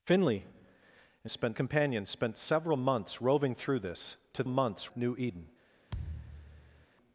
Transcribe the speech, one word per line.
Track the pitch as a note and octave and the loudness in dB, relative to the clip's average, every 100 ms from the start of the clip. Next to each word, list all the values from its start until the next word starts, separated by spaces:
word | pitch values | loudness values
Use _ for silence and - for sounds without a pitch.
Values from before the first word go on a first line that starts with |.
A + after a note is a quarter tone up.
Finley | - F3+ E3+ G2+ F#2+ - - _ - - - _ | 4 4 6 2 -4 -20 -20 _ -20 -20 -20 _
and | A2+ | -12
spent | - A#2+ | -4 -2
companions | A2 C3 D3 D3 A2+ G2 | 0 0 2 2 0 -4
spent | - A#2+ | -4 -4
several | G#2+ - D#3+ E3 C#3 | -4 0 0 2 2
months | C3 B2+ F#2+ - | 2 0 -2 -2
roving | A#2+ C#3+ C#3 | 2 4 2
through | A#2+ - C3 | 0 0 0
this, | F#2+ E2+ - - _ | -2 -6 -10 -14 _
to | - B2 | -4 0
months, | C3 B2+ F#2+ - | 2 0 -2 -10
new | B2 B2 B2 | -4 -2 -2
Eden. | B2 F2 D#2+ _ _ _ _ - - - - - - - - - _ _ _ | -4 -6 -16 _ _ _ _ -8 -6 -8 -12 -18 -20 -20 -20 -20 _ _ _